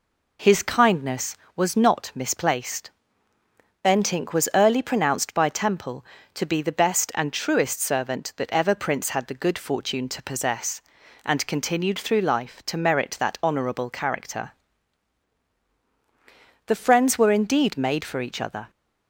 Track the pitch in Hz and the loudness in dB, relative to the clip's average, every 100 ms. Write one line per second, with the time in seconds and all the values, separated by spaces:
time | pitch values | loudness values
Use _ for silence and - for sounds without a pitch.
0 | _ _ _ _ 202 202 - - 233 170 | _ _ _ _ 4 4 2 4 4 4
1 | 135 127 - - _ - 180 220 226 - | -2 -4 -6 -10 _ -4 0 4 4 4
2 | - 131 127 - 165 127 - - - _ | -4 -8 -6 -2 0 -2 -6 -12 -12 _
3 | _ _ _ _ _ _ _ _ 190 202 | _ _ _ _ _ _ _ _ 2 2
4 | 202 175 - 165 - 190 214 240 247 233 | 2 -2 0 0 2 4 6 4 0 0
5 | 151 139 - - 156 - 208 180 - 127 | 2 0 -2 0 0 2 -2 -2 -6 -10
6 | - - _ - 156 160 151 151 175 - | -14 -20 _ -8 -2 0 0 2 2 2
7 | - - 151 - - 294 143 - - 135 | -2 -2 -4 -4 0 2 0 -2 -2 -2
8 | 131 131 - - - 160 170 202 - 139 | -2 -6 -8 -8 -2 0 2 0 0 -2
9 | - 139 123 131 175 170 - 135 - 131 | -2 -4 -6 -4 -2 -2 -4 -4 -2 -6
10 | 127 - - 135 131 113 - - _ _ | -6 -8 -8 -4 -2 -2 -6 -10 _ _
11 | - - - 143 - 147 - 170 185 196 | -20 -10 -2 -2 -2 -4 -2 -2 -2 -4
12 | - 220 175 120 123 - - 165 165 147 | 0 0 2 0 -4 -12 -8 -2 0 0
13 | - - 123 - 165 143 127 123 123 - | -2 -4 -4 0 -2 0 -2 -4 -8 -4
14 | 143 123 - - - _ _ _ _ _ | -4 -4 -8 -10 -10 _ _ _ _ _
15 | _ _ _ _ _ _ _ _ _ _ | _ _ _ _ _ _ _ _ _ _
16 | _ _ - _ _ _ - 220 - 247 | _ _ -20 _ _ _ -4 0 6 6
17 | 254 - 214 208 208 277 254 - 131 151 | 6 4 4 4 4 2 2 0 -2 -2
18 | - 135 123 - 117 107 113 _ _ _ | -4 -6 -6 -6 -8 -8 -12 _ _ _